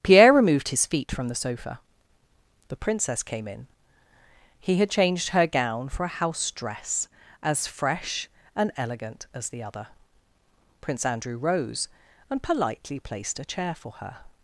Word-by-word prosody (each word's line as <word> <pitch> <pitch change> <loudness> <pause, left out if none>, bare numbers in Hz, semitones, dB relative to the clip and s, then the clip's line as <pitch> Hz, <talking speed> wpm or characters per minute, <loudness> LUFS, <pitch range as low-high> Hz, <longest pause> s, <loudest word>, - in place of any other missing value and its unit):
Pierre 205 +7 +12
removed 160 - +5
his 130 - +4
feet 155 -6 -2
from 130 -2 -4
the 120 - -6
sofa. 120 - -5 0.9
The - - -7
princess 205 - -1
came 110 -2 -8
in. 100 - -13 0.9
He 185 -1 +1
had 205 +1 +4
changed 180 -4 +3
her 175 -2 +5
gown 125 -4 -1
for 180 - -5
a 175 - -4
house 165 -1 -1
dress - - -3 0.4
as - - +1
fresh 485 -1 -3 0.3
and 210 0 +1
elegant 115 -3 -7
as 120 -5 -5
the 120 -1 -11
other. 105 - -11 0.9
Prince 120 - -4
Andrew 120 -1 -3
rose 170 +8 -1 0.4
and 270 -1 -3
politely 260 - -2
placed 105 -2 -6
a 135 - -10
chair 175 +1 -5
for - - -15
her. - - -13
140 Hz, 155 wpm, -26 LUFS, 120-185 Hz, 0.9 s, Pierre